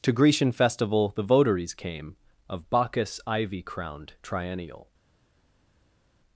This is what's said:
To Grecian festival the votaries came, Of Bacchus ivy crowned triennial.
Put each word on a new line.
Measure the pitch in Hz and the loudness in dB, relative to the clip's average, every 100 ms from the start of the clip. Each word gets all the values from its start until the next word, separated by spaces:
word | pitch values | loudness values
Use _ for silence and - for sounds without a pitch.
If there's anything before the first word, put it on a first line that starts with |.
To | - | 0
Grecian | 120 147 147 135 | 4 4 6 0
festival | - 123 - 107 107 101 | 2 0 2 0 2 2
the | - | -2
votaries | 101 131 135 92 87 | 4 4 6 2 -4
came, | - 90 80 76 - _ _ - | -10 -10 -10 -12 -16 _ _ -12
Of | 92 85 | -12 0
Bacchus | 120 120 127 110 - - | 0 2 -2 -4 -6 -4
ivy | 110 107 92 | -4 -4 -6
crowned | - - 85 73 76 - | -10 -10 -10 -10 -16 -20
triennial. | - 95 90 92 85 - - _ _ _ _ _ _ _ _ _ _ _ _ _ _ | -8 -6 -6 -8 -10 -16 -20 _ _ _ _ _ _ _ _ _ _ _ _ _ _